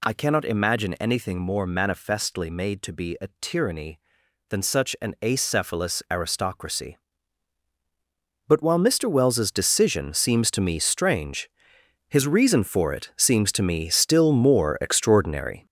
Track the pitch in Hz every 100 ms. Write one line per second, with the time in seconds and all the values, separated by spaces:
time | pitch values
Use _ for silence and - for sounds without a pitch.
0 | 113 110 147 151 - 104 104 117 104 -
1 | 113 123 - 90 90 101 92 90 101 90
2 | - 104 - - 82 85 98 101 - 82
3 | 87 82 98 _ - 170 123 80 76 76
4 | _ _ _ _ _ 101 - 135 131 -
5 | 110 - 110 131 - 104 90 85 87 -
6 | - 90 82 - 92 - 78 - 64 -
7 | _ _ _ _ _ _ _ _ _ _
8 | _ _ _ _ _ 151 160 170 208 -
9 | 247 139 127 120 104 - - - 208 80
10 | 69 - - 117 117 - 92 80 - -
11 | 185 104 73 - - _ _ _ _ _
12 | _ 143 139 185 262 143 92 98 78 71
13 | - - - 113 101 - 92 82 80 -
14 | - 160 160 135 131 123 76 - 71 -
15 | - 107 80 73 65 50 _